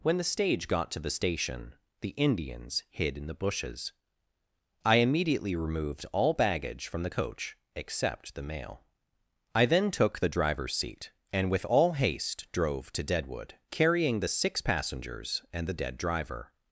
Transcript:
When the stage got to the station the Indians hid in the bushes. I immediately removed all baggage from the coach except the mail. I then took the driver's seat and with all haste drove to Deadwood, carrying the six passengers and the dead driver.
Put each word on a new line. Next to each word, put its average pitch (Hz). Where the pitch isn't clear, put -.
When 165
the 175
stage 170
got 85
to -
the 76
station 64
the 101
Indians 69
hid 71
in 71
the 76
bushes. -
I 110
immediately 123
removed 78
all 123
baggage 73
from 85
the 90
coach -
except -
the 71
mail. 73
I 113
then 180
took -
the 90
driver's 76
seat -
and 95
with 95
all 160
haste 113
drove 73
to -
Deadwood, 67
carrying 156
the 87
six -
passengers 60
and 85
the 87
dead 65
driver. 80